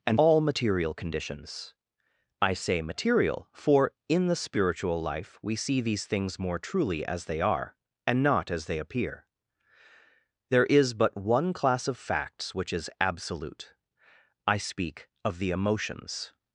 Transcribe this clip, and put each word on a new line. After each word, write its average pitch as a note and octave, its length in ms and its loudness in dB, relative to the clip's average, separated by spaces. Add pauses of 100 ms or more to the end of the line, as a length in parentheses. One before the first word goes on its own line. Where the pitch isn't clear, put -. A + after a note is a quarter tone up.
And A2+ 140 4
all D#3+ 220 6
material G2+ 540 0
conditions; D2+ 800 -8 (640)
I F#2+ 140 2
say F2+ 280 0
material, F#2+ 720 0
for C#3 400 4 (160)
in F3+ 200 2
the E3+ 80 2
spiritual F2+ 680 0
life D#2 400 -6
we A2 140 -2
see C3 240 -2
these A2+ 260 -2
things G2 320 -2
more F2+ 200 -2
truly F#2 460 -2
as F2 220 -6
they D#2+ 140 -4
are, F2 360 0 (300)
and B2 160 2
not B2+ 280 2
as E2 160 -4
they E2 120 -2
appear. D#2+ 480 -6 (1200)
There B2+ 160 6
is C#3 280 6
but G#2+ 220 2
one A#2+ 380 2
class C3 340 0
of C3 100 -6
facts - 560 -6
which F#2 180 -4
is E2+ 180 -4 (100)
absolute. F2 760 -4 (720)
I G#2 120 4
speak - 500 -6 (160)
of F#2+ 160 -2
the F#2+ 100 0
emotions. - 840 -2 (200)